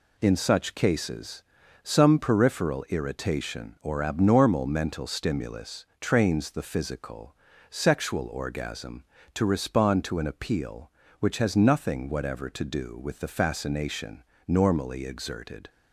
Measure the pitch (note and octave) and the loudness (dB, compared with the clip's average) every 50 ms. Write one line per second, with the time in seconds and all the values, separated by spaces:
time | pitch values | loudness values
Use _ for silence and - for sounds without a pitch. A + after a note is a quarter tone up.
0 | _ _ _ _ - G2+ F#2+ - - - A2+ F3+ - - _ - - G2+ E2 D2 | _ _ _ _ 4 4 4 4 4 2 2 2 2 -4 _ 0 0 0 0 0
1 | - - A#1+ A1+ A#1+ - - - _ _ _ _ _ _ _ _ _ - - - | -4 -8 -10 -10 -12 -14 -16 -18 _ _ _ _ _ _ _ _ _ 0 4 6
2 | D3+ D3 D#3 D3 - - A2+ G2+ A#2 C3+ - - F#2 D#2 C#2 C2+ - - F#2 E2 | 8 8 6 6 4 2 4 6 4 4 4 0 -2 -2 -2 -4 -4 -4 -4 -2
3 | C#2+ C#2 C2+ - - G2 D#2 C#2 - - - B1+ A1+ A1 G#1+ _ - D2+ D2+ C#2+ | -2 -4 -8 -4 -2 -2 -2 -2 -4 -6 -10 -10 -12 -14 -16 _ -8 -4 -4 -2
4 | D2 D2+ D2 D#2+ F#2+ G#2 A2+ B2+ C#3 A#2 F2+ C#2+ C2 C#2 D2 D#2 D#2+ D#2+ - - | -2 -2 2 4 4 6 8 6 6 6 4 2 0 0 0 0 0 -2 -4 -6
5 | C2 - - - - F2 D2 C#2 A1+ A#1 A#1 A1+ A1+ - - - - _ _ _ | -8 -8 -8 -4 -2 -2 -2 -2 -4 -6 -10 -12 -12 -14 -16 -18 -18 _ _ _
6 | - - C3+ A#2+ A2 F#2+ E2 D2+ C#2+ - _ D#2 - - - E2 D2 - C2 - | -2 2 2 4 4 4 2 0 -2 -4 _ -10 -10 -4 -4 -4 -4 -4 -8 -12
7 | - - A#1 A1 A1+ - _ _ _ _ _ - _ _ - - - F3 D3 - | -12 -16 -16 -16 -18 -20 _ _ _ _ _ -20 _ _ -10 2 2 2 2 2
8 | - - A2+ D#2+ B1+ A1+ A1+ C2 C2 B1+ B1 C2+ A#1+ A#1 A1+ - - B1 A#1 B1+ | 0 -4 -4 -4 -4 -6 -6 -6 -6 -6 -6 -8 -8 -8 -10 -10 -12 -12 -14 -14
9 | - _ _ _ - - _ - A#2 G2 G2 F#2 - - - A2+ A2 G#2 G2 F#2+ | -18 _ _ _ -20 -14 _ 0 2 2 2 0 0 0 2 4 4 6 4 2
10 | E2+ - F#2+ E2+ D#2 D2 C2+ _ - - A2+ E2+ C2+ A1 G#1+ A#1+ - _ _ _ | 2 0 -2 -2 -2 -4 -6 _ -4 -4 -2 -2 -2 -6 -10 -14 -16 _ _ _
11 | _ _ _ _ - G2+ - - A#2+ G2+ - G#2 G#2 B2 C#3+ D3 - - D2 B1+ | _ _ _ _ -2 -2 0 0 -2 2 4 6 6 6 4 2 -2 -4 -4 -4
12 | C2 C#2+ D2+ D2+ C#2 C#2 C2 B1 C2+ B1+ _ - D#2 C#2 C#2 C#2+ B1+ A#1+ A1+ A#1+ | -6 -4 -4 -4 -2 -4 -6 -6 -8 -10 _ -8 -6 -4 -4 -6 -6 -6 -12 -10
13 | C2 C#2+ C#2+ - - D2+ - - F#2+ D#2+ D2+ - - D2+ C#2+ D2 D2+ C#2+ - - | -10 -10 -8 -8 -10 -8 -2 -2 -2 -2 -2 -4 -4 -4 -2 -2 -2 -4 -6 -8
14 | - A1 G#1 G1+ _ _ _ _ _ - E2+ F#2 F#2+ G2 F2 D2+ C2 B1+ C2 C2 | -10 -12 -14 -18 _ _ _ _ _ 2 4 4 4 4 4 2 -2 -4 -8 -8
15 | C2 C2 C2 B1 - D2+ B1+ A1+ A#1 - - G#1 - - _ _ _ _ | -8 -10 -10 -10 -10 -10 -10 -12 -12 -16 -18 -18 -18 -20 _ _ _ _